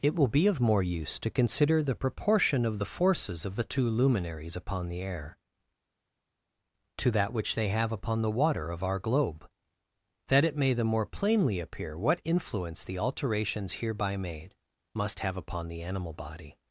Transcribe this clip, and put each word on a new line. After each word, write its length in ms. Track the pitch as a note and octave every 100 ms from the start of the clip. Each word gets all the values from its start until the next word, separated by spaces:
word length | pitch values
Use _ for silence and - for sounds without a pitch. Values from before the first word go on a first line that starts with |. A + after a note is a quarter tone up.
It 140 | -
will 120 | E3+ B2+
be 200 | C#3 G3
of 120 | D3+
more 220 | A#2+ G#2
use 380 | F#2 E2+ D#2 -
to 100 | A2+
consider 540 | - A#2+ - D3 D#3+
the 100 | C#3+
Proportion 720 | B2 C3 - - G#3+ - C3
of 140 | A#2 G#2
the 80 |
Forces 600 | G2+ - F#3 F3+ - E2+
of 120 | G2+ G2+
the 80 |
two 240 | - - A#2+
Luminaries 680 | A2+ C3+ A2 E2+ D#2+ D#2+
upon 320 | F2+ - F#2+ F2
the 140 | F2
Air, 360 | F#2+ F2 D2+ - _ _ _ _ _ _ _ _ _ _ _ _ _ _ _ -
to 140 | B2
that 240 | G#2 G2+
which 240 | A#2 - -
they 140 | G#2
have 220 | G#2+ A2+
upon 300 | G#2+ - A2+
the 80 | A2
Water 400 | A2 D#3 G#2 D#2
of 140 | E2+
our 160 | F#2 F#2+
Globe; 480 | A2+ C3 A2 D#2+ - _ _ _ _ _ _ _ -
that 160 | C3+
it 120 | D#3 C#3+
may 180 | C3+
the 100 | A#2+
more 220 | A2+ A2 G#2+
plainly 520 | - G3+ A3+ D3 F#2
appear 400 | E2 - E2 D#2
what 240 | A2 F3
Influence 600 | E3 F3 - G#2 F2 E2+
the 160 | - F#2
Alterations 760 | A2 - C3+ G#2+ G#2+ G#2+ G2
hereby 420 | - A2+ G#2+ G2+ G2
made, 380 | F#2 D#2+ F2 _ _ _ _
must 280 | A2 G#2 -
have 160 | G2 F#2
upon 320 | - E2+ E2+
the 120 | E2
Animal 320 | E2+ F#2+ F2
Body. 460 | D#2 D2+ D#2 D2 - _